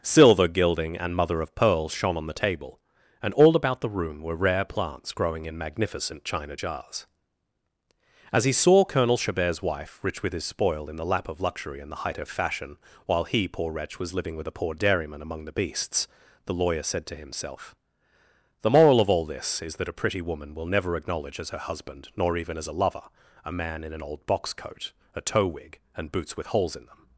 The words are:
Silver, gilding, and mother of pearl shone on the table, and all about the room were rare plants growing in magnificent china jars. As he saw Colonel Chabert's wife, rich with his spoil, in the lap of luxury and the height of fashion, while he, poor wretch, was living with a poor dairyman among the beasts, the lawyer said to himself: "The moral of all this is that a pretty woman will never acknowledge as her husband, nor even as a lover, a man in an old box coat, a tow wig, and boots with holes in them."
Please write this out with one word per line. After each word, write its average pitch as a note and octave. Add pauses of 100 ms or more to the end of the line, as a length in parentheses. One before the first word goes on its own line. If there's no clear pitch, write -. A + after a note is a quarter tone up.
Silver, G#2+
gilding, E2+
and F2
mother E2+
of D#2+
pearl E2+
shone F2
on D#2
the D#2+
table, D#2+ (420)
and G#2
all D#3+
about C3+
the A#2+
room E2
were E2
rare F#2
plants E2
growing D#2+
in D#2+
magnificent D#2+
china D2
jars. - (1300)
As A2+
he C3+
saw F#3+
Colonel B2
Chabert's F2+
wife, D2+
rich -
with F#2
his E2
spoil, D#2
in D#2
the D#2+
lap F#2
of D#2+
luxury D2+
and C#2+
the -
height D#2+
of D#2
fashion, D2+ (300)
while E2+
he, G2
poor E2
wretch, D#2
was F2
living E2+
with D#2+
a D#2+
poor D#2+
dairyman D#2+
among D#2
the D#2
beasts, - (380)
the F#2
lawyer E2+
said F2
to -
himself: C#2 (840)
"The A2
moral C#3
of G2
all E2+
this -
is D#2+
that E2+
a -
pretty G2
woman D2+
will D#2+
never F2+
acknowledge D#2
as D#2
her -
husband, C#2+
nor F2
even E2
as D#2
a D#2
lover, F#2+ (420)
a D2+
man E2
in D#2
an D#2
old D2
box -
coat, - (200)
a E2+
tow G2+
wig, - (160)
and D#2+
boots -
with E2
holes F2
in B1
them." - (100)